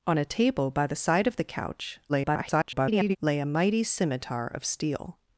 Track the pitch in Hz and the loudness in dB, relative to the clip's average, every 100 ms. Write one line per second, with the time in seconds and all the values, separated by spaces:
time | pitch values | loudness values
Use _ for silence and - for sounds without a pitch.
0 | - 160 147 - 247 262 135 139 143 143 | 2 0 0 2 2 2 0 0 -2 -2
1 | - 170 202 - - - - - - - | 2 2 2 -2 -6 -6 -8 -8 -12 -14
2 | _ 143 139 151 - 156 - - 135 208 | _ 0 2 0 2 0 2 0 2 2
3 | 202 190 151 147 143 151 190 220 220 - | 2 2 0 0 0 2 2 2 -2 0
4 | 170 127 - 120 117 - - - 156 139 | 0 0 -4 -6 -6 -6 -8 -4 -2 -4
5 | 180 - _ | -8 -14 _